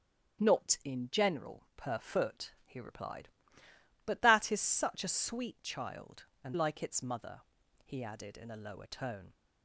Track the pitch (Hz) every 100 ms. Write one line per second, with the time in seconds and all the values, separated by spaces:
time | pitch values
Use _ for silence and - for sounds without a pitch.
0 | _ _ _ _ 214 180 - - 143 127
1 | 123 - 202 143 117 110 _ - - 113
2 | - 196 113 - - - _ 131 110 -
3 | - - - _ _ - - - _ _
4 | - 208 240 220 - 208 - - 277 -
5 | 180 - - 233 240 - - - 113 -
6 | - - - _ 127 170 156 - - -
7 | 127 120 - 98 _ _ _ _ - 135
8 | 113 107 104 - 117 110 104 98 101 -
9 | 131 101 90 - _ _